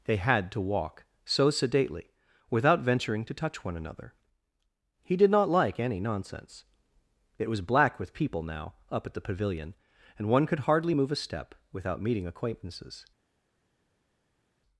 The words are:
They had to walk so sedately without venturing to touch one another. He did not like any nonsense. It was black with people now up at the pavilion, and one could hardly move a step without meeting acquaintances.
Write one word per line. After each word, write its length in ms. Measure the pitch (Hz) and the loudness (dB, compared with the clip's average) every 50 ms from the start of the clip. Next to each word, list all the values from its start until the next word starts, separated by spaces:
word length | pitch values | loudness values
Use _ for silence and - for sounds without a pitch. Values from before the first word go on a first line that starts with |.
| _ | _
They 120 | - 113 | -2 -2
had 340 | 95 90 131 127 107 92 90 - | 0 2 2 2 2 0 -2 -6
to 80 | 107 | -4
walk 440 | 95 95 104 95 80 76 - - - _ _ _ _ | -2 -2 -2 -2 -2 -4 -10 -16 -20 _ _ _ _
so 240 | - - - 139 147 | -4 0 2 4 2
sedately 600 | 147 - 143 120 123 139 131 - 78 85 - _ _ _ _ _ _ _ _ _ | 4 2 -2 2 2 2 0 0 -4 -10 -12 _ _ _ _ _ _ _ _ _
without 300 | 127 113 120 147 175 160 | -2 2 4 4 2 4
venturing 460 | 127 123 123 123 - - 110 107 110 | 2 0 0 0 0 -2 -4 -4 -4
to 100 | - 135 | -8 -6
touch 300 | - 160 156 - - - | -6 -6 -6 -6 -8 -8
one 140 | 95 85 | -8 -8
another. 360 | 82 80 76 - - - - _ _ _ _ _ _ _ _ _ _ _ _ _ _ _ _ _ _ | -6 -8 -10 -12 -14 -16 -18 _ _ _ _ _ _ _ _ _ _ _ _ _ _ _ _ _ _
He 160 | _ - 180 | _ -4 6
did 140 | 180 202 196 | 6 6 8
not 180 | 202 208 202 160 | 8 4 4 4
like 300 | 160 185 156 101 - - | 4 4 2 2 0 -2
any 200 | 117 127 110 87 | -2 -2 -2 -2
nonsense. 680 | 95 117 107 98 92 - - - - _ - - _ _ _ _ _ _ _ _ _ _ _ _ _ _ _ | -2 -2 -2 -4 -6 -8 -12 -14 -14 _ -20 -20 _ _ _ _ _ _ _ _ _ _ _ _ _ _ _
It 120 | _ 110 113 | _ -4 -2
was 120 | 113 101 | -2 -4
black 380 | 87 87 120 139 147 127 - - | -2 2 4 4 4 4 2 -4
with 140 | 98 - _ | -10 -10 _
people 300 | - 160 135 - 82 82 | -4 -2 -2 -2 -4 -6
now 320 | 80 80 78 78 85 - _ _ _ | -6 -8 -8 -10 -12 -14 _ _ _
up 160 | - 110 - | -6 -6 -6
at 60 | - - | -6 -12
the 80 | 87 | -10
pavilion, 540 | - - 98 90 104 101 92 78 76 80 - _ _ _ _ _ _ - _ | -6 -6 -4 -2 -2 -2 -2 -4 -8 -10 -14 _ _ _ _ _ _ -20 _
and 120 | - 104 107 | -6 0 4
one 180 | 120 135 156 | 4 4 4
could 140 | 151 180 151 | 2 0 -2
hardly 340 | 120 - 156 160 160 170 | 2 2 2 2 2 2
move 200 | 165 143 139 135 | 2 2 2 0
a 100 | 147 - | 0 -6
step 340 | - - - 76 65 _ - _ _ _ | -6 -8 -8 -10 -10 _ -18 _ _ _
without 300 | - 95 87 95 85 - | -14 -8 -6 -4 -4 -2
meeting 240 | - 113 123 104 87 | -2 -2 -2 -2 -2
acquaintances. 800 | 85 87 - - 117 113 - - 90 - - - - - - - _ _ _ _ _ _ _ _ _ _ _ _ _ _ _ _ _ _ _ _ _ _ _ _ _ _ _ _ _ _ _ _ _ _ | -6 -8 -6 -6 -6 -6 -8 -12 -14 -14 -14 -16 -16 -18 -20 -20 _ _ _ _ _ _ _ _ _ _ _ _ _ _ _ _ _ _ _ _ _ _ _ _ _ _ _ _ _ _ _ _ _ _